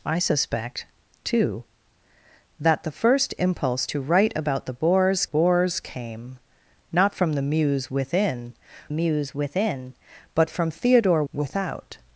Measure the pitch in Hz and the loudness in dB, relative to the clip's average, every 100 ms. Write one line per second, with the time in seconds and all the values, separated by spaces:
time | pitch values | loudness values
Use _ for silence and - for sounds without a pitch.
0 | 147 165 - 147 - 117 117 - - _ | -2 -2 0 0 0 -4 -6 -12 -16 _
1 | _ _ - 233 143 101 - _ _ _ | _ _ -2 0 0 -2 -10 _ _ _
2 | _ _ _ _ _ _ 151 156 - - | _ _ _ _ _ _ 0 0 -2 0
3 | 226 269 - - 185 175 135 127 - 147 | 2 2 0 -2 -2 0 -2 -2 -4 -6
4 | 135 175 214 - 147 135 - 123 165 190 | 2 2 2 0 -2 -2 -4 -2 2 4
5 | 185 190 - 151 175 175 180 - - 127 | 2 0 -2 2 2 2 0 -4 -8 -10
6 | 117 113 123 127 _ _ _ _ _ 165 | -8 -10 -12 -16 _ _ _ _ _ 0
7 | 202 - 170 143 139 156 147 139 131 135 | 0 2 0 0 0 2 2 0 -2 -4
8 | 135 180 208 123 120 - - - - 151 | -2 0 0 -2 -10 -16 -20 -20 -6 -2
9 | 170 151 139 143 143 185 214 135 127 - | 0 0 -2 -4 -2 0 -2 -2 -10 -16
10 | _ - - - 160 - 165 - 247 254 | _ -20 -6 0 0 0 -4 0 4 4
11 | 202 165 143 139 147 196 180 - _ - | 4 2 0 -4 -4 -4 -6 -8 _ -20
12 | _ | _